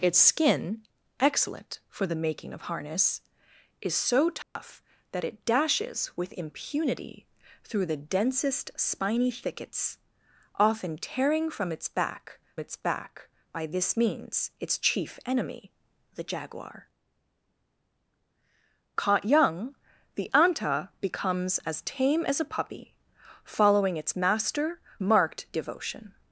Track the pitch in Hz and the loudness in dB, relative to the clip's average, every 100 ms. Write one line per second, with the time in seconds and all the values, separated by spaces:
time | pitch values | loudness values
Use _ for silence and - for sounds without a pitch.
0 | 180 - - - 311 151 160 226 - _ | 4 6 4 6 4 4 0 -6 -10 _
1 | _ _ 285 - - - - - _ - | _ _ 2 2 -2 -6 -12 -16 _ -4
2 | 185 160 160 156 - 165 - 160 147 170 | -2 0 -2 -4 -8 -10 -6 -6 -4 0
3 | - - _ _ _ - _ _ - - | 0 -2 _ _ _ -20 _ _ -4 -2
4 | - 247 330 330 - - - - _ _ | 2 4 4 0 -12 -12 -14 -20 _ _
5 | _ 185 190 208 - 240 311 - - - | _ -4 -4 -4 2 2 4 0 -2 -4
6 | - - 180 - 156 - - 285 311 175 | -6 -4 -6 -4 -8 -8 -4 0 0 0
7 | 73 - _ _ - - - 208 170 151 | -6 -12 _ _ -20 -20 -4 -2 0 -2
8 | 147 185 240 262 285 262 - - - - | 0 2 2 2 0 -2 -6 -4 -4 -2
9 | 196 233 247 240 170 - - - - - | 0 2 0 0 -6 -6 -8 -6 -6 -8
10 | _ _ _ _ _ - 214 220 170 156 | _ _ _ _ _ 4 4 4 -4 -6
11 | - - 269 311 320 - 180 160 - - | -6 0 2 2 0 -2 -2 -2 -4 -2
12 | 165 - - - _ - - - 175 147 | -2 -4 -16 -20 _ -10 -10 -4 -2 -2
13 | - - - _ _ 160 160 180 - 226 | -6 -16 -20 _ _ -8 -4 -2 -2 2
14 | 226 127 - - - _ - - - 214 | 0 0 -6 -6 -6 _ -4 0 0 0
15 | 147 - - 254 165 - - _ _ _ | -4 -6 -2 -2 -2 -6 -14 _ _ _
16 | _ - 170 165 143 - - - - _ | _ -12 -6 -6 -6 -10 -12 -14 -20 _
17 | _ _ _ _ _ _ _ _ _ _ | _ _ _ _ _ _ _ _ _ _
18 | _ _ _ _ _ _ _ _ _ - | _ _ _ _ _ _ _ _ _ -4
19 | - 202 208 294 233 165 247 - _ _ | 2 2 4 4 4 2 -8 -10 _ _
20 | _ - 185 277 359 - 202 143 180 _ | _ -8 2 4 4 4 0 -2 -4 _
21 | 196 - 196 180 185 - - 156 - - | -4 0 0 0 0 -2 -4 -6 -8 0
22 | 262 320 - 277 302 - - 233 - _ | 2 2 0 -2 -2 -4 -6 -8 -14 _
23 | _ _ - - - - 208 202 196 165 | _ _ -20 -20 -10 4 6 6 2 0
24 | - 180 185 220 - 294 311 349 - - | -4 0 2 2 0 -2 -2 -4 -16 -4
25 | 190 214 160 - - 165 - - - - | 4 4 4 -2 -6 -4 -4 -8 -8 -10
26 | - _ _ | -14 _ _